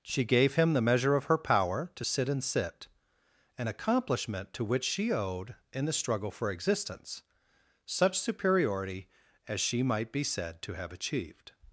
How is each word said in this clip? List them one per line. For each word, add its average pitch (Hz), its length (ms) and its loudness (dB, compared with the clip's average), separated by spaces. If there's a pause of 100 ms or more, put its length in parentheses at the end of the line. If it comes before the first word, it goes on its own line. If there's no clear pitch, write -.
She - 200 -2
gave 127 320 4
him 165 180 4
the 131 80 4
measure 123 340 4
of 135 100 -2
her 160 120 4
power 107 580 2
to 117 100 -8
sit 131 260 -2
and 135 140 0
sit - 440 -2 (680)
an 120 100 -2
accomplishment 117 880 -2
to 120 100 -4
which 120 220 0
she 226 260 -2
owed 98 460 -4 (160)
in 135 120 -2
the 156 80 -2
struggle 104 380 -2
for 104 200 -2
existence - 720 -4 (640)
such - 340 2
superiority 101 920 0 (400)
as 107 120 -2
she 120 220 0
might 117 300 0
be 143 100 -2
said 85 380 -4
to 92 140 -8
have 87 180 -6
achieved. - 600 -6 (200)